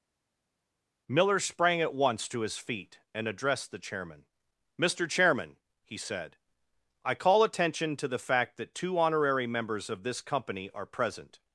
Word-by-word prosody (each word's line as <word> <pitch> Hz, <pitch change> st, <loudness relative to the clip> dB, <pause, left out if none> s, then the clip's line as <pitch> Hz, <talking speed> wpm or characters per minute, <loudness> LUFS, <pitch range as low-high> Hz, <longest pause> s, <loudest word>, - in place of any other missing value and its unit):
Miller 195 Hz, +3 st, +5 dB
sprang 175 Hz, -1 st, +3 dB
at 160 Hz, -, 0 dB
once 135 Hz, -6 st, +2 dB
to 120 Hz, -, -5 dB
his 105 Hz, -5 st, -3 dB
feet -, -, -8 dB, 0.2 s
and 110 Hz, +1 st, -3 dB
addressed 130 Hz, +5 st, -1 dB
the 105 Hz, -, -10 dB
chairman. 85 Hz, -7 st, -9 dB, 0.5 s
"Mister 175 Hz, 0 st, +2 dB
Chairman," 145 Hz, -, +4 dB, 0.3 s
he -, -, -12 dB
said, -, -, -7 dB, 0.7 s
"I -, -, +1 dB
call 200 Hz, +4 st, +6 dB
attention 165 Hz, -7 st, 0 dB
to 145 Hz, -, -3 dB
the 125 Hz, -, -3 dB
fact 125 Hz, -2 st, +1 dB
that 115 Hz, -, -10 dB
two 180 Hz, 0 st, -3 dB
honorary 150 Hz, -6 st, +3 dB
members 115 Hz, -3 st, -3 dB
of 95 Hz, -, -7 dB
this 125 Hz, +2 st, -4 dB
company 100 Hz, -9 st, -4 dB
are -, -, -10 dB
present. -, -, -5 dB
135 Hz, 155 wpm, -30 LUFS, 110-170 Hz, 0.7 s, call